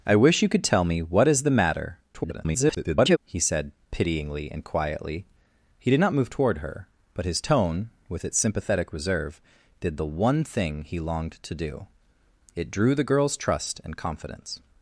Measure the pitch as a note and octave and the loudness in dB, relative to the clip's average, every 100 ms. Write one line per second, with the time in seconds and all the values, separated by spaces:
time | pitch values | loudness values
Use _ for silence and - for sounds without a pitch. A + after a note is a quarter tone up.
0 | - G#2 C#3 F3 G#3 G3 - G2+ F2 E2+ | 6 6 8 6 2 2 2 2 4 0
1 | D#2+ F#2 C#3 C#3 C#3+ B2+ F2 D2+ D2 - | 2 4 4 4 2 4 2 0 -6 -14
2 | _ - - - D#2+ D#2+ D3 - - D#2 | _ -8 -8 -4 -2 2 0 0 -2 2
3 | C3+ F3 _ F#2 - D#2+ C#2+ _ _ - | 4 4 _ -4 -2 -2 -4 _ _ -2
4 | E2+ D#2+ D2 D2 D2 D#2+ - D#2+ D2+ D2+ | 0 0 -4 -8 -8 -10 -4 -2 -2 -4
5 | D#2 D#2+ - _ _ _ _ _ B2 C#3 | -6 -8 -10 _ _ _ _ _ 0 2
6 | F#3+ C#3 A#2+ - C3 D2+ D2+ - - _ | 2 0 -2 0 0 0 -6 -10 -16 _
7 | _ - F2 E2 - D3 F2 E2+ A2+ _ | _ -6 -4 -4 2 2 2 0 -6 _
8 | _ E2 - - A2+ G2+ - F#2+ E2 D#2+ | _ -8 -4 -2 0 -2 -2 -2 -2 -6
9 | E2 F2 D2+ - _ _ _ _ F2+ D2+ | -2 -2 -4 -10 _ _ _ _ -6 -4
10 | D#2 D#2 A2+ D3+ D3+ - E2+ D2+ D2 F2 | -4 0 2 2 -2 -2 -2 -4 -8 -6
11 | E2 D#2+ E2 - - D#2+ D#2+ - - _ | -4 -4 -4 -10 -12 -6 -6 -8 -16 _
12 | _ _ _ _ _ - E2 G2 A#2 C#3+ | _ _ _ _ _ -8 -6 2 2 2
13 | B2 C#3 C#3+ - - D2+ - - - D#2 | 2 2 2 0 -2 -2 -4 -10 -10 -8
14 | E2+ D#2 - - - - _ _ | -6 -6 -10 -12 -14 -16 _ _